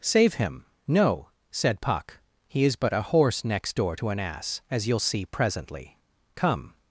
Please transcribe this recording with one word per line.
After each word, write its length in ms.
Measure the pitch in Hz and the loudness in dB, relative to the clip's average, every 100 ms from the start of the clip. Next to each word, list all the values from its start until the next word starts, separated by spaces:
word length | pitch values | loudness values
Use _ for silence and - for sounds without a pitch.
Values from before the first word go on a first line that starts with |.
'Save 320 | - 220 226 | 2 4 4
him, 320 | - 160 65 - _ - | 4 -2 -4 -18 _ 0
no!' 420 | 175 175 80 - _ _ | 2 4 0 -8 _ _
said 280 | - 139 104 | -2 0 0
Puck. 400 | - 85 - - _ _ _ | -2 -4 -6 -20 _ _ _
'He 180 | 139 | 2
is 100 | 135 | 2
but 160 | 120 120 | 2 0
a 100 | 98 | 0
horse 440 | - 165 139 - | 2 4 4 2
next 320 | 117 101 - | -2 -4 -2
door 200 | - 95 | -2 -2
to 160 | 80 113 | -2 -4
an 100 | 101 | -2
ass, 400 | 92 78 - - _ | -4 -6 -8 -10 _
as 160 | 123 107 | -4 0
you'll 140 | 113 | 0
see 240 | - 107 | 0 -4
presently. 720 | 92 - 117 92 69 73 64 _ _ _ _ - | -6 -2 -2 -2 -8 -12 -14 _ _ _ _ -2
Come! 380 | 180 95 - _ _ | -2 -2 -8 _ _